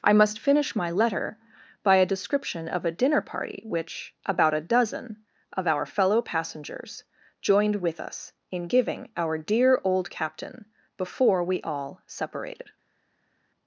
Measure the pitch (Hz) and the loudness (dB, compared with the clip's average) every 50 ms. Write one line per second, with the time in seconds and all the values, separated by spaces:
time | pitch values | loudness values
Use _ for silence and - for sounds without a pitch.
0 | - 202 208 214 214 208 214 - - 277 285 294 285 - - 208 175 170 170 185 | 6 6 6 6 6 4 2 -2 2 2 4 4 2 0 -4 -4 -4 -2 0 2
1 | 226 226 202 - - - 226 _ _ _ - - - - _ _ _ 202 190 190 | 2 2 0 -2 -4 -6 -8 _ _ _ -20 -20 -20 -20 _ _ _ 4 6 6
2 | 185 180 190 - - - - 285 277 - - 170 165 160 - - 180 165 165 - | 6 4 2 -4 -2 -2 -2 -2 -2 -4 -8 -6 -6 -4 -4 -2 -2 -4 -2 0
3 | 247 285 311 233 - - - - - - - - - 220 190 165 160 - - - | 0 2 2 0 -2 -2 -8 -6 -6 -6 -8 -12 -8 -4 -4 -4 -4 -6 -12 -14
4 | - - _ _ _ - 180 170 165 156 151 156 160 175 233 247 240 - - 104 | -14 -16 _ _ _ -2 2 4 4 4 2 0 -2 2 2 2 2 0 -2 -10
5 | - - 214 _ _ _ _ _ _ _ - - 170 165 151 147 139 139 - - | -8 -10 -14 _ _ _ _ _ _ _ -6 -2 0 0 0 0 -2 -2 0 2
6 | 190 190 208 233 226 - - 165 160 - - 156 147 - - - - - - - | 2 4 2 2 0 0 -4 -4 -4 -4 -10 -12 -10 -10 -10 -10 -10 -12 -14 -16
7 | _ _ _ _ _ _ _ _ - - 196 202 208 214 208 196 175 170 160 - | _ _ _ _ _ _ _ _ 2 4 4 4 4 2 0 0 -2 -2 -2 -4
8 | - - - - - - _ _ _ _ - 180 175 170 247 254 220 175 151 - | -10 -10 -10 -14 -16 -18 _ _ _ _ -8 -6 -4 2 2 2 2 2 -4 -6
9 | - - _ - 170 160 160 156 156 - 208 233 254 262 262 - - 190 185 185 | -10 -10 _ -4 -2 -2 -4 -4 -2 0 2 2 4 4 2 2 2 0 0 0
10 | 180 - - - 165 156 _ - - - - - - _ _ _ _ _ _ - | -2 -4 -6 -6 -6 -6 _ -10 -14 -12 -12 -16 -20 _ _ _ _ _ _ -8
11 | 185 - - - 262 233 190 180 175 175 190 180 - 170 151 143 139 139 - _ | -8 -8 0 4 4 4 6 4 2 0 -2 -2 -2 -4 -4 -4 -6 -8 -10 _
12 | _ _ - - 170 - - - 104 76 - - - - _ _ _ _ _ _ | _ _ -8 -8 -8 -6 -6 -8 -8 -8 -10 -12 -14 -18 _ _ _ _ _ _
13 | _ _ _ _ _ _ _ _ _ _ _ _ _ | _ _ _ _ _ _ _ _ _ _ _ _ _